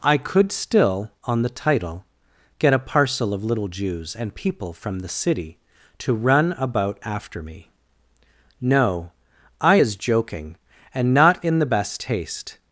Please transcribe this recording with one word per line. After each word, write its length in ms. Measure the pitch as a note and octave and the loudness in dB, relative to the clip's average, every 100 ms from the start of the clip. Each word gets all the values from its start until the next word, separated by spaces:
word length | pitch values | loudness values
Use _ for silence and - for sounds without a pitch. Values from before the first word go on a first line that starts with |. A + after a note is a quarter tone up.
I 140 | C#3+ D3 | 2 0
could 340 | - F#3+ G3 | 2 2 2
still, 600 | - - A3 A2+ F#2+ G#2+ _ | -2 0 2 4 0 -6 _
on 180 | - A#2 | -2 0
the 60 | B2+ | -2
title, 560 | - D#3 C3 F2 E2+ _ _ _ _ _ _ | -2 0 0 -2 -10 _ _ _ _ _ _
get 160 | D3 | 2
a 60 | C3 | 2
parcel 540 | B2+ D3+ C3+ - A2 | 0 0 0 0 -2
of 100 | G2+ | -2
little 240 | A2 A2+ G2+ | -2 -2 -4
Jews 480 | F2+ G2 E2+ D#2+ | -4 -4 -4 -8
and 180 | A2 A2+ | -8 -8
people 400 | - F#3+ F#3 F2+ | -4 -6 -4 -10
from 260 | F2 G#2+ F#2+ | -8 -6 -6
the 80 | F2+ | -6
City 520 | - F3 B2 D#2+ - _ _ _ _ | -4 -2 -2 -6 -14 _ _ _ _
to 140 | - | -2
run 420 | A2 A#2+ C#3 E3 E3+ | 0 4 4 2 -2
about 420 | C3 A2 G2 G2+ | -2 -2 -2 -4
after 400 | G#2+ G#2 - F2+ | -8 -8 -8 -12
me. 280 | D#2 D#2+ - _ _ _ _ _ _ _ _ _ | -12 -16 -20 _ _ _ _ _ _ _ _ _
No, 500 | B2 C#3 A#2 F2 E2+ _ _ _ _ _ | 2 4 2 0 -8 _ _ _ _ _
I 160 | D#3+ | 4
is 220 | G3 B2 G2 | 4 4 0
joking, 600 | - A2+ A2+ E2+ D#2 E2 _ _ _ | 0 0 0 -8 -10 -16 _ _ _
and 200 | C3+ B2 | -2 2
not 280 | C3 D#3+ F3+ | 6 6 4
in 160 | E3+ D#3+ | 0 0
the 80 | C#3+ | 2
best 360 | A2 G2+ - | 0 -2 -8
taste. 580 | - G#2+ D#2+ - - - _ | -4 -4 -4 -12 -14 -20 _